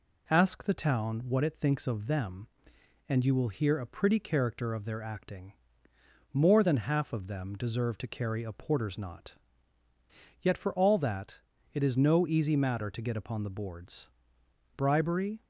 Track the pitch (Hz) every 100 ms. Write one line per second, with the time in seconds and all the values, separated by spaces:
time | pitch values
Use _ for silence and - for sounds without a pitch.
0 | _ _ _ 160 185 - - 190 151 120
1 | 110 113 123 131 151 - 143 139 - 110
2 | 107 151 101 92 110 _ - _ _ _
3 | - 131 127 131 120 - 147 147 120 -
4 | 202 220 - 151 120 - 117 110 107 110
5 | 110 107 - 98 95 _ _ _ _ _
6 | _ _ _ 139 165 214 180 139 104 151
7 | 147 113 92 98 95 101 120 117 120 110
8 | 117 - 117 110 113 - - 147 107 92
9 | 98 85 - - _ _ _ _ _ _
10 | _ - - _ 180 180 196 - 190 214
11 | 131 95 98 - _ _ _ 143 139 123
12 | 143 165 180 160 147 147 135 117 104 -
13 | 113 107 - 113 104 95 101 85 87 -
14 | - _ _ _ _ _ _ - 139 151
15 | 160 175 196 220